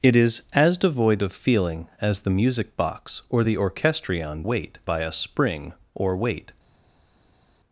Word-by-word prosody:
It 130 -2 +7
is 115 -1 +5
as 165 +5 +5
devoid 115 - +3
of 100 -2 -1
feeling 90 -8 0
as 105 -1 0
the 100 - -1
music 110 +3 0
box - - -4
or 120 -1 +3
the 110 -2 +1
orchestrion 95 - -1
weight - - -4
by 85 -1 -1
a 80 0 -3
spring 80 -2 -2 0.2
or 95 -1 -1
weight. - - -4
105 Hz, 150 wpm, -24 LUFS, 85-120 Hz, 0.2 s, It